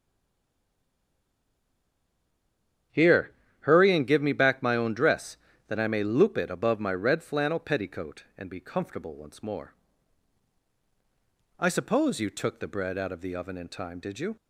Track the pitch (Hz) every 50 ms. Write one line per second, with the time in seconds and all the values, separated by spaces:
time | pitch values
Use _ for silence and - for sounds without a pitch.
0 | _ _ _ _ _ _ _ _ _ _ _ _ _ _ _ _ _ _ _ _
1 | _ _ _ _ _ _ _ _ _ _ _ _ _ _ _ _ _ _ _ _
2 | _ _ _ _ _ _ _ _ _ _ _ _ _ _ _ _ _ _ _ 143
3 | 160 175 151 101 - - - _ _ _ _ _ - 135 156 175 190 196 185 160
4 | 131 110 147 151 147 147 127 113 135 135 127 - - 120 120 117 117 113 107 110
5 | 143 156 107 - - - - _ _ _ _ _ _ _ 110 101 110 110 110 107
6 | 101 104 113 139 196 220 - - 87 82 90 87 113 117 113 101 104 98 92 90
7 | 95 123 147 165 - - 147 147 147 147 165 165 - - 151 127 98 90 - 104
8 | 85 73 - - - _ _ - 98 90 92 90 _ - - 185 175 - - 95
9 | 80 85 73 69 76 73 - - - 107 104 85 69 - _ _ _ _ _ _
10 | _ _ _ _ _ _ _ _ _ _ _ _ _ _ _ _ _ _ _ _
11 | _ _ _ _ _ _ _ _ _ _ _ - - 180 - - 135 - 202 269
12 | 320 285 180 - 110 98 - - - 113 - - 104 80 - 101 92 92 92 95
13 | 95 90 92 85 87 92 90 90 87 95 92 90 87 85 - - 95 87 87 90
14 | - 101 101 101 156 208 220 _ _